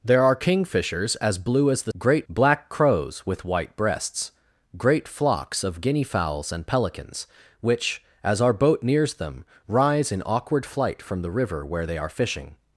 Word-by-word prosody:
There 130 +1 +6
are 130 0 +7
kingfishers 170 - 0
as 105 -4 +1
blue 130 +9 +2
as 130 - +1
the 110 - -4
great, 145 +6 +2
black 145 +2 +3
crows 150 -3 +1
with - - -4
white - - -3
breasts, - - -2 0.5
great - - +2
flocks - - -1
of 90 -3 -5
guinea 140 +2 +1
fowls 75 - -3
and 85 -1 -6
pelicans, 115 -2 -3 0.3
which, 120 +1 0 0.2
as 105 +2 0
our 125 0 +5
boat 140 +3 +3
nears 145 +4 +2
them, 70 -5 -10 0.2
rise 140 +3 +3
in 95 -2 -3
awkward 125 +6 -1
flight 135 -4 -3
from 95 -3 -6
the 85 -1 -6
river 90 - -3
where 85 +1 -4
they 85 -1 -4
are 80 +1 -5
fishing. - - -4
120 Hz, 175 wpm, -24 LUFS, 90-140 Hz, 0.5 s, are